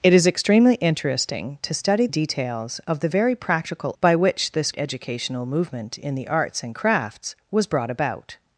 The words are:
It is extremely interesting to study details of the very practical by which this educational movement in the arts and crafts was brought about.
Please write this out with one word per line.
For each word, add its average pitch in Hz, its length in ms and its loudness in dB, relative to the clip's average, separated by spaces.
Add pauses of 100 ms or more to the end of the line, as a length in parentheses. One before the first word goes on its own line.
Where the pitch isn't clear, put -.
It 180 100 8
is 180 120 8
extremely 226 500 6
interesting 139 840 -2
to - 140 -6
study 208 320 0
details 123 800 -4
of 156 140 -2
the 170 80 -2
very 214 280 2
practical 160 680 -4
by 170 140 6
which - 380 0
this 151 240 -2
educational 127 680 -6
movement 131 520 -4
in 139 180 -6
the 131 100 -6
arts - 380 -4
and 117 100 -8
crafts 165 640 -4 (160)
was 208 160 0
brought 123 240 -2
about. 123 460 -6 (200)